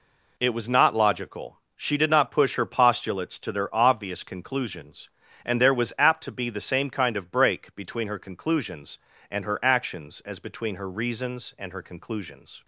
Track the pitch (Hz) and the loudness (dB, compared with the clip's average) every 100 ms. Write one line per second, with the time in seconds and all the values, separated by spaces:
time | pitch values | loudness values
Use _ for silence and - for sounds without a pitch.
0 | _ _ _ _ 123 113 107 127 147 110 | _ _ _ _ 0 0 2 4 4 6
1 | 107 98 95 85 64 _ _ _ - 147 | 4 4 -6 -8 -12 _ _ _ -4 0
2 | 151 156 131 - 135 - 113 - 123 117 | 4 4 4 2 2 2 -2 4 4 4
3 | 113 98 90 - - 101 101 110 123 110 | -2 -4 -4 -6 -4 -2 -2 4 4 4
4 | 101 87 - 92 - 135 120 87 73 - | -4 -10 -8 -10 -6 -4 -4 -8 -14 -18
5 | - _ _ - - 120 127 127 117 - | -20 _ _ -12 -2 4 4 4 0 4
6 | 147 160 - 110 120 104 - 135 139 - | 4 4 -6 -6 -4 -4 -2 -2 -2 0
7 | 127 104 90 127 127 92 - - 92 117 | 0 0 -2 2 4 2 -8 -12 -8 -6
8 | 107 104 - 90 156 160 123 80 73 - | -4 -6 -10 -8 -2 -2 -2 -10 -12 -18
9 | _ _ _ 101 98 104 127 127 - 87 | _ _ _ -6 -4 0 2 2 0 -10
10 | 73 - 101 98 107 - 110 92 95 92 | -12 -14 -12 -10 -10 -6 -6 -4 -6 -4
11 | 120 113 127 123 - - 95 90 - 85 | -4 -4 -6 -8 -12 -12 -10 -10 -12 -16
12 | - 110 85 69 82 - | -6 -6 -6 -14 -20 -20